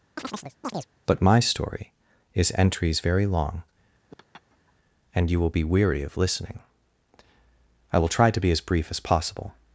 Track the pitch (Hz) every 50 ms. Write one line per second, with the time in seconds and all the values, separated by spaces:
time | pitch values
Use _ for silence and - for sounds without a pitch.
0 | _ _ _ - - - - - - 139 _ _ - 277 - 170 - _ _ _
1 | _ - 92 - 95 95 107 120 113 - - - - - - - - _ _ _
2 | _ _ _ _ _ _ _ 95 87 - - - 92 95 - - - 82 80 -
3 | - 85 87 95 104 101 92 82 76 73 82 85 - _ _ _ _ _ _ _
4 | _ _ - - _ _ _ - _ _ _ _ _ _ _ _ _ _ _ _
5 | _ _ _ 95 90 82 87 85 85 82 - 87 80 78 90 95 104 92 71 71
6 | 71 - - - 92 92 - - 95 - - - - _ _ _ _ _ _ _
7 | _ _ _ - _ _ _ _ _ _ _ _ _ _ _ _ _ _ - 87
8 | 82 82 - - 117 113 104 98 85 90 82 - - - 92 82 76 - 82 -
9 | - - 87 80 80 - - - - - - _ _ _